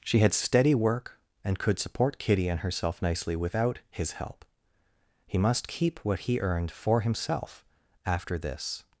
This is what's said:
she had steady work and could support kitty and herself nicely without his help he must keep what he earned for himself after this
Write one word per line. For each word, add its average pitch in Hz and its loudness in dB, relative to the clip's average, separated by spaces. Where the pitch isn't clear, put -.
she - 2
had 107 8
steady 135 4
work 113 0
and 95 0
could 101 0
support - 0
kitty 95 2
and 87 0
herself 87 -2
nicely 85 0
without 107 -2
his 80 -4
help - -10
he - -2
must - 2
keep - -4
what 101 -2
he 120 -2
earned 85 -2
for 113 0
himself - -4
after 87 -2
this - -8